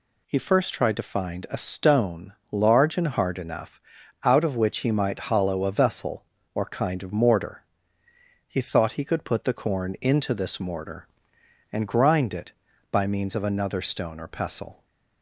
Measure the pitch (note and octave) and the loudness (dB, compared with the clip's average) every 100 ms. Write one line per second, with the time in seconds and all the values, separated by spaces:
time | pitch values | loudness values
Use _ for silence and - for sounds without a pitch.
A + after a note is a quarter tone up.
0 | _ _ _ C#3 - F#3 F#3 - A#2 A2 | _ _ _ -4 2 2 2 0 0 0
1 | - G#2 F2+ F2 - - - - D#3 C#3+ | -4 -4 -4 -8 -6 0 0 4 4 4
2 | G2 E2 F#2 - _ G#2 G#2+ A#2 D#3 F3+ | 2 -6 -14 -20 _ 2 4 6 4 0
3 | E3 B2 F#2 F2+ E2 E2 - - _ - | -2 0 -2 -2 -8 -8 -12 -20 _ -20
4 | - _ B2+ C3+ D#3+ B2+ G#2+ - A#2 G#2+ | -20 _ 2 2 2 0 0 0 -2 0
5 | G2 - - A2 G2 F#2+ G2 G#2 B2+ - | -2 -4 0 2 2 0 0 2 2 2
6 | - E2 _ _ _ G2+ G2 - G2+ F#2 | -2 -8 _ _ _ -6 -4 -4 -4 -4
7 | F#2 G#2 A#2+ A2 - - _ _ _ _ | -4 2 4 4 0 -12 _ _ _ _
8 | _ _ _ _ _ C#3 - B2+ A2 - | _ _ _ _ _ -6 2 2 2 -2
9 | C#3+ D#3+ - A2+ - A#2 A2 F#2+ F#2 F#2+ | -4 -4 -2 -2 -2 -2 -4 -2 -4 -2
10 | B2 D3 C#3 G#2 F#2 - F2+ E2+ D#2 D#2+ | 0 0 0 -4 -2 -4 -4 -6 -8 -14
11 | - _ _ _ _ _ _ G#2+ G#2+ A#2 | -16 _ _ _ _ _ _ -6 0 4
12 | C#3 D#3+ A#2 F2 - _ _ _ _ G2+ | 4 4 0 -4 -10 _ _ _ _ 0
13 | G2 G2+ G2 G#2 G2+ G2+ G2 F#2+ - - | 0 -2 -2 -2 -2 -2 -2 -2 -2 -2
14 | E2+ D#2+ D#2+ - E2+ - - - _ _ | -4 -10 -14 -6 -2 -2 -2 -16 _ _
15 | _ _ | _ _